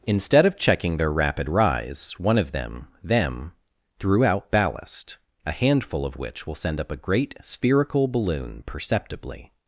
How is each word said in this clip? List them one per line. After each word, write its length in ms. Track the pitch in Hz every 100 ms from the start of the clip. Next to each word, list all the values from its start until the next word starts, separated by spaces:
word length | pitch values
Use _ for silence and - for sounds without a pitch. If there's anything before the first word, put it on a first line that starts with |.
Instead 440 | - 101 - 143 185
of 100 | -
checking 400 | - 92 87 80
their 140 | 78
rapid 360 | 76 73 71 69
rise 680 | 90 107 62 60 71 - -
one 200 | 92 113
of 140 | 71
them 360 | 69 57 58 - _
them 480 | 82 117 76 62 78 _ _ _ _ _
threw 260 | 95 101
out 240 | 123 98 -
ballast 680 | 104 92 - - - - - _ _
a 60 | 78
handful 560 | - 131 143 - 76
of 100 | 69
which 320 | 65 62 - -
will 80 |
send 240 | 78 85 76
up 120 | 73
a 60 | 69
great 380 | - 113 143 -
spherical 680 | - - 123 139 143 143 135
balloon 560 | 123 98 73 60 53
perceptibly. 840 | - 71 - 107 - - 65 - - _